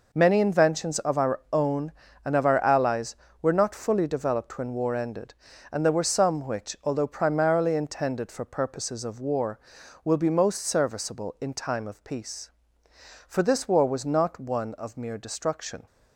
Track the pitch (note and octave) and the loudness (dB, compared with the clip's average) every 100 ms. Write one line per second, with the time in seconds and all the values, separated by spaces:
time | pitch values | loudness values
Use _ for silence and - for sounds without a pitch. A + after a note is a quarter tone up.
0 | _ D3+ F3 D#4 G#3 F3 D#3 D#3 E3 D3+ | _ 4 4 6 4 4 4 2 -6 -4
1 | D3+ C#3+ C3+ - _ D#3 D3 C#3+ D3+ - | -2 0 0 -2 _ 0 0 -2 -6 -12
2 | - - C#3+ C#3+ C#3 C3+ B2+ C#3 B2+ A#2 | -20 -10 -2 2 4 4 6 4 4 0
3 | A2+ - _ _ D#3+ F3 G#3 - - G#3+ | -4 -14 _ _ 0 2 2 0 -2 0
4 | D#3 C#3+ C#3 A#2+ - - B2 B2 B2 A#2+ | 0 0 0 -2 -4 -8 -6 -4 -2 -2
5 | A#2+ G#2+ - - - - - D3+ D#3 D#3 | -4 -8 -14 -20 -20 -20 -8 0 2 2
6 | E3 - F#3+ D#3 C3 G#2 - - D3 C#3+ | 0 4 2 2 -4 -8 -8 -6 -4 -2
7 | C#3+ - D#3+ D3+ D#3+ E3 E3 D#3 D3+ - | -2 0 0 2 2 2 2 0 -4 -4
8 | C#3 B2 A#2 - A#2+ - C3+ - - A#2+ | -4 -4 -8 -8 -8 -4 -4 -4 -10 -8
9 | A#2 A2 C3+ C#3+ A2+ G#2+ - - - - | -10 -8 -4 -2 -2 -6 -16 -20 -20 -8
10 | D#3+ D#3+ D#3+ E3 G3 - - E3+ C3+ A2+ | 0 2 4 4 2 0 -2 0 0 -2
11 | - G#2+ G#2 - C#3 C3+ - A#2 G#2+ - | -10 -8 -10 -8 -8 -6 -4 -4 -6 -12
12 | - C3 G#2+ - - _ _ _ _ - | -10 -10 -8 -14 -16 _ _ _ _ -20
13 | - - - - F#3 C4 - F3 C3+ C3 | -20 -20 -4 0 2 2 2 4 4 0
14 | C#3+ D#3 E3+ - B2+ B2 A2 A2 A2+ A#2+ | 0 2 2 -2 -4 -4 -4 -8 -12 -8
15 | A#2 A2 A2 - D#3+ D#3 - - - _ | -8 -8 -10 -4 -4 -4 -10 -14 -16 _
16 | _ | _